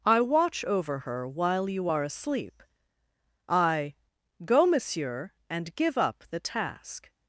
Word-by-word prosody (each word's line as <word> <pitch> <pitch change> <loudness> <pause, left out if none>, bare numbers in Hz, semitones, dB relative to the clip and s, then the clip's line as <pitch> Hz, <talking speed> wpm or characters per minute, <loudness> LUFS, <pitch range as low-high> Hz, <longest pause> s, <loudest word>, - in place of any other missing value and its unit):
I 225 +2 +7
watch 315 +7 +3
over 160 -9 -1
her 125 -1 -6
while 175 +7 0
you 190 -2 -2
are 155 -3 +1
asleep, 270 - -5 0.8
I 160 -5 +2 0.5
Go, 270 - +6
monsieur, 165 - -1 0.2
and 170 0 -6
give 320 -1 +1
up - - 0
the - - -6
task. - - -6
175 Hz, 130 wpm, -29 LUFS, 145-240 Hz, 0.8 s, I